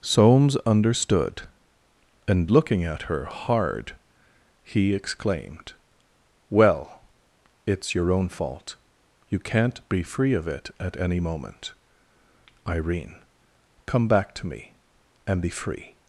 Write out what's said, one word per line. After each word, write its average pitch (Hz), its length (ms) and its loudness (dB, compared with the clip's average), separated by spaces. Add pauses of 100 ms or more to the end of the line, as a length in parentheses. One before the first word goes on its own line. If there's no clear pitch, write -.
Soames 131 520 6 (100)
understood; 107 760 2 (840)
and, 90 240 2
looking 110 360 2
at 78 180 -8
her 71 220 -4
hard, 92 720 -4 (680)
he 101 300 0
exclaimed: 87 800 -8 (760)
"Well, 101 560 2 (600)
it's - 280 -4
your 87 160 2
own 92 200 2
fault. - 480 -10 (500)
You 98 120 -2
can't 117 500 -2
be 92 120 0
free 135 320 -2
of 82 140 -2
it 71 220 -8 (100)
at 92 180 -6
any 90 220 -2
moment. 78 540 -8 (920)
Irene, 85 560 -4 (640)
come 117 220 0
back 104 280 2
to - 100 -10
me, 69 300 -12 (520)
and 92 140 0
be 87 80 -2
free." - 480 -10 (100)